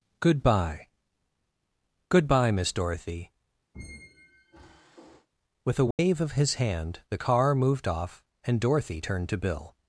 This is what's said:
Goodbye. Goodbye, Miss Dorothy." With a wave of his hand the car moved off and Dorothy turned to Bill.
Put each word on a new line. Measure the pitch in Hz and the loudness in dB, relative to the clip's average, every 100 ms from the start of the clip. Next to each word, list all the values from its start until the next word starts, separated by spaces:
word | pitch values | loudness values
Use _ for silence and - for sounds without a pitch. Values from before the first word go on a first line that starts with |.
| _ _ | _ _
Goodbye. | 170 151 131 104 80 76 - _ _ _ _ _ _ _ _ _ _ _ _ | 2 4 2 2 0 -8 -16 _ _ _ _ _ _ _ _ _ _ _ _
Goodbye, | 180 147 135 120 | 2 4 4 4
Miss | 98 87 | 2 0
Dorothy." | - 87 85 - 85 85 _ _ _ _ - - - - _ _ 1077 1077 1077 - - _ - - - _ _ _ _ | -2 -2 -4 -6 -10 -12 _ _ _ _ -20 -18 -20 -20 _ _ _ _ -20 -20 -20 _ -20 -20 -20 _ _ _ _
With | - 123 | -4 0
a | |
wave | 127 - 175 160 | 0 2 0 0
of | 160 | 0
his | 135 143 - | 0 0 0
hand | 120 85 80 90 _ | -2 -2 -6 -10 _
the | 101 | -6
car | - 123 135 139 | 0 2 4 2
moved | 127 135 101 | 2 0 -2
off | 82 90 - _ _ | -4 -6 -10 _ _
and | - 120 | -2 0
Dorothy | 117 147 - 85 | 2 0 -2 -8
turned | - 92 87 | -4 -4 -4
to | 98 | -2
Bill. | 95 78 - _ | -2 -4 -10 _